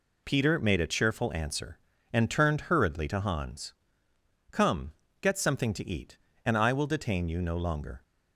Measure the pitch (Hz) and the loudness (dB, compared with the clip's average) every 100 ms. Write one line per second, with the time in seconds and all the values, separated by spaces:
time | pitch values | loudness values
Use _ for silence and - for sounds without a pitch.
0 | _ _ - 139 139 165 104 92 80 - | _ _ -2 2 2 2 4 2 2 2
1 | 110 - 120 80 73 - - - _ _ | 0 0 -4 -4 -4 -6 -8 -16 _ _
2 | _ 117 113 - 151 151 - 170 95 78 | _ 0 2 4 4 2 0 2 2 0
3 | 76 101 104 80 65 65 - _ _ _ | -2 -2 -2 -2 -4 -10 -14 _ _ _
4 | _ _ _ _ _ - 202 90 67 - | _ _ _ _ _ 0 2 2 -6 -14
5 | _ _ 190 190 160 135 117 98 - 85 | _ _ -2 0 -2 0 -2 -4 -6 -6
6 | - - _ _ 117 113 113 135 147 151 | -8 -20 _ _ 0 2 2 2 -2 -2
7 | - 95 82 85 87 85 85 78 62 62 | 0 -2 0 -2 -2 -2 -2 -4 -6 -12
8 | _ _ _ | _ _ _